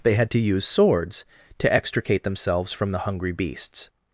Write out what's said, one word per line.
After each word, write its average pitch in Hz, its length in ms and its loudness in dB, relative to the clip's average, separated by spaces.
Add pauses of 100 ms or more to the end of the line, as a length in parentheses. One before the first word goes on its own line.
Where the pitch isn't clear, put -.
They 110 120 4
had 117 160 2
to 120 80 2
use 98 260 2
swords 87 600 2 (340)
to - 120 2
extricate - 540 0
themselves 92 480 -2
from 98 200 -2
the 92 80 -2
hungry 92 320 -4
beasts. - 580 -6 (240)